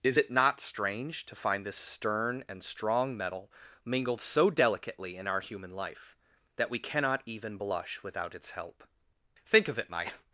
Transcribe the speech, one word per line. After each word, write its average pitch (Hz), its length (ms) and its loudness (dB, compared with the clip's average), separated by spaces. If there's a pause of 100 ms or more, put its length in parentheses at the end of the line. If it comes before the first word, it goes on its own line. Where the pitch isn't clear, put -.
Is 131 140 6
it 143 160 6
not 131 300 4
strange 110 640 -2
to - 100 -16
find 98 300 0
this 98 100 -4
stern 113 760 -2
and 95 160 -10
strong 120 540 0
metal 92 320 -4 (340)
mingled 123 380 0
so 175 300 4
delicately 95 640 2
in 95 100 -8
our 95 140 0
human 95 320 -8
life, 92 440 -10 (400)
that 110 140 0
we 120 80 -2
cannot 135 480 0
even 110 320 -8
blush 95 480 -4
without 90 320 -6
its - 160 -12
help? 90 320 -10 (600)
Think 220 240 6
of 117 100 -4
it, 107 100 -6
my 85 260 -4 (180)